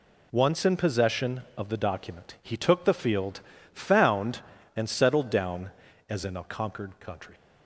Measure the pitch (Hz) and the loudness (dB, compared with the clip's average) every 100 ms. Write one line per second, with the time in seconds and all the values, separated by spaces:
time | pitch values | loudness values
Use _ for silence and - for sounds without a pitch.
0 | _ _ _ 117 135 160 190 185 175 117 | _ _ _ 2 4 4 0 2 2 4
1 | 113 - 123 127 - - 101 110 107 95 | 2 2 -4 -6 -12 -10 -6 -2 -2 -2
2 | - 85 - - - 113 - 175 202 - | -8 -14 -18 -20 -10 -2 2 4 2 0
3 | 123 104 95 95 - - - - - 202 | 0 -2 -4 -10 -20 -20 -20 -18 2 6
4 | 151 101 107 127 - - _ - 110 - | 6 2 -4 -8 -14 -20 _ -6 -6 2
5 | 127 147 127 107 92 87 95 - - _ | 4 4 0 0 0 -6 -10 -14 -20 _
6 | _ 104 95 90 - - 110 - 98 95 | _ -6 -6 -8 -10 -6 -6 -6 -14 -14
7 | - 82 - - _ _ | -16 -14 -18 -20 _ _